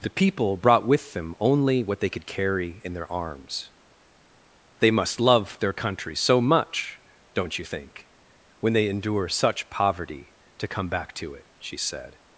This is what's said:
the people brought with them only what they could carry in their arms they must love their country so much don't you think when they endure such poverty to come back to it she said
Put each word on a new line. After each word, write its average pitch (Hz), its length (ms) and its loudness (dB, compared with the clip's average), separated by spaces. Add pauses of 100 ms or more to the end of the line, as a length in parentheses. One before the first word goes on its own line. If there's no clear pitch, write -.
the 110 80 -6
people 123 480 2
brought 113 280 6
with 139 280 2
them 82 260 -6
only 135 440 4
what 98 160 -2
they 98 100 0
could - 160 -8
carry 92 580 -2
in 90 100 -8
their 85 180 -8
arms 76 580 -8 (1080)
they 113 100 6
must 107 300 0
love 117 400 4
their 98 140 0
country 95 420 -6
so 127 260 4
much - 580 0 (360)
don't 90 240 -4
you 85 60 -10
think - 460 -12 (520)
when 113 120 2
they 107 160 2
endure 101 380 -2
such - 440 -2
poverty 90 680 -4 (220)
to 98 100 -6
come 92 200 -4
back 87 260 -6
to 71 200 -10
it - 140 -20 (100)
she - 180 -12
said 64 420 -8 (180)